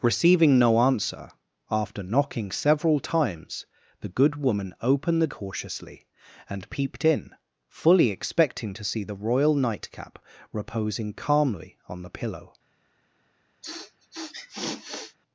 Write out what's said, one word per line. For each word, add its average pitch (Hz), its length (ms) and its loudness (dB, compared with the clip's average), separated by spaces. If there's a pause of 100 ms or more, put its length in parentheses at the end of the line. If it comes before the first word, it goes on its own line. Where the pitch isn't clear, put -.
Receiving 160 560 4
no 117 220 6
answer, 120 500 0 (400)
after 107 320 -2
knocking 107 480 -2
several 151 500 2
times, 104 680 -4 (320)
the 104 100 -8
good 147 260 2
woman 104 460 -2
opened 143 400 2
the 165 60 2
cautiously, - 800 -10 (440)
and 98 220 -8
peeped - 340 -4
in, 139 300 0 (320)
fully 165 440 4
expecting 104 680 -2
to 104 100 -10
see 104 220 -4
the 101 100 -6
royal 127 400 2
nightcap - 640 -4 (320)
reposing 107 640 -4
calmly 117 640 -2 (100)
on 90 140 -10
the 90 80 -12
pillow. 90 440 -8 (2750)